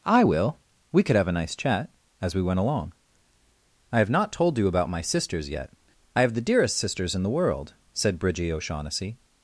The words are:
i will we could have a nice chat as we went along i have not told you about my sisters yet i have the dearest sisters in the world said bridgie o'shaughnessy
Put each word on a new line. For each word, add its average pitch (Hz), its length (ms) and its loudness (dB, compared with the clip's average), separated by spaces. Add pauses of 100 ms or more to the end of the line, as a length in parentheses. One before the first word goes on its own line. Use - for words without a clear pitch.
i 233 180 4
will 101 360 2 (340)
we 180 120 6
could 127 120 2
have 92 120 4
a 90 40 0
nice 85 220 -2
chat 123 360 -2 (320)
as 92 120 -4
we 95 80 0
went 92 180 0
along 101 340 -4 (960)
i 120 60 2
have 107 120 4
not 175 220 0
told 170 260 2
you 98 100 4
about 87 200 2
my 85 140 -4
sisters 80 480 -4
yet 71 220 -8 (440)
i 123 60 4
have 120 120 2
the 117 80 -2
dearest 208 360 2
sisters 92 360 -4
in 92 80 -2
the 98 80 0
world 113 440 -2 (180)
said 90 280 -2
bridgie 87 320 -2
o'shaughnessy 78 680 -8 (260)